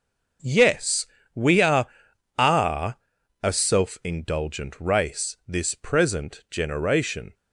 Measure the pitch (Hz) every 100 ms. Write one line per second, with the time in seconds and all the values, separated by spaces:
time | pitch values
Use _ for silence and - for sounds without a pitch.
0 | _ _ _ _ 131 170 240 - - -
1 | - _ _ - 127 180 170 143 120 _
2 | _ _ _ - 131 165 90 73 92 -
3 | _ _ _ _ 98 90 - 101 92 -
4 | 90 82 78 78 78 - 69 - 87 104
5 | 80 - - - - 90 82 - - 147
6 | 170 92 73 - _ - 76 73 85 151
7 | 135 80 50 _ _